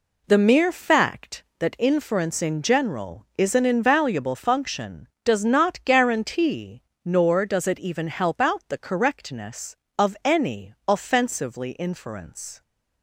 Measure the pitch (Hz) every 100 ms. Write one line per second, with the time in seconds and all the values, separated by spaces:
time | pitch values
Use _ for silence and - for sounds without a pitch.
0 | _ _ - 202 208 269 359 - - 302
1 | 175 - - - _ _ 165 - 254 294
2 | - 208 165 - 165 156 147 254 254 123
3 | 95 90 _ - 196 247 254 240 233 302
4 | 294 165 127 131 - 269 262 - 107 82
5 | - _ - 214 220 269 349 - - 262
6 | 247 226 214 - 330 139 101 117 _ _
7 | 170 180 170 175 202 190 185 180 185 165
8 | 160 - 180 - 269 403 _ - - 180
9 | 254 - - 120 104 - - - _ -
10 | 202 202 269 330 196 101 95 _ - 202
11 | - 247 247 - 131 120 127 - 180 175
12 | 123 104 78 - - - _ _ _ _